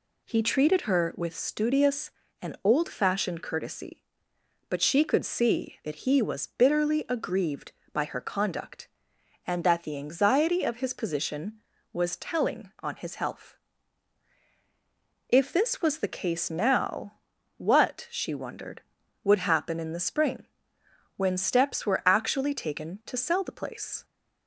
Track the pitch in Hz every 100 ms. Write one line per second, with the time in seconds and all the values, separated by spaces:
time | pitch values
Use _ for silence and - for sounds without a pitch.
0 | _ _ _ 226 220 - 285 370 - 180
1 | 170 - 170 - - - 226 269 285 277
2 | - _ _ _ 175 - 196 240 - -
3 | 190 190 - 170 - 160 160 - - -
4 | _ _ _ _ _ _ _ 185 - 262
5 | 311 190 - - 240 170 - - 151 -
6 | 254 277 175 139 - - 262 302 302 311
7 | - 240 - 185 170 143 - _ _ 151
8 | 147 127 - - 202 - - - - _
9 | _ _ _ _ - 180 175 170 - 143
10 | 147 165 202 269 320 349 294 226 254 -
11 | 190 147 - 151 180 220 _ _ _ 170
12 | 175 - - 330 214 120 180 _ 151 143
13 | 170 - 151 117 - _ _ _ _ _
14 | _ _ _ _ _ _ _ _ _ _
15 | _ _ _ 254 269 330 440 - 320 285
16 | 180 - 180 170 - 165 233 226 - -
17 | 202 _ _ _ _ _ 180 285 - -
18 | - - - 143 127 - - - _ _
19 | _ _ 202 196 180 160 - 165 160 170
20 | - - 302 - - _ _ _ _ _
21 | _ - 190 185 - 247 277 - - 190
22 | - 202 214 269 277 277 156 147 156 190
23 | - 247 - 359 359 - - - - -
24 | _ _ _ _